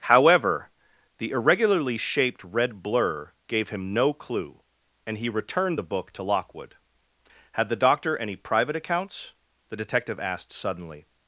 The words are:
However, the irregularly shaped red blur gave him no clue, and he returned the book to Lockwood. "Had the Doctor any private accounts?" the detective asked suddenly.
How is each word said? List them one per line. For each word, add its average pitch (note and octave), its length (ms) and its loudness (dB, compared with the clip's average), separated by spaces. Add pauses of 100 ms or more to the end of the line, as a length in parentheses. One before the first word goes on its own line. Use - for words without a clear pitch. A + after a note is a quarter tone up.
However, B2 680 6 (480)
the A2+ 100 -6
irregularly D3+ 680 2
shaped - 460 -2
red A2 380 -4
blur F#2 520 -2 (140)
gave A2 220 -2
him F#2+ 240 -6
no C3 200 2
clue, F#2 480 -8 (440)
and A2 140 -8
he A#2 100 -4
returned D3+ 500 -2
the G#2 60 -4
book F2+ 300 -6
to G2 100 -10
Lockwood. F#2 520 -4 (760)
"Had A2 160 0
the A2+ 60 0
Doctor C3+ 420 2
any G2+ 200 -6
private B2 400 0
accounts?" F3+ 560 -6 (360)
the A2 80 -8
detective A2 420 -2
asked F#2 340 -6
suddenly. E2 560 -8 (180)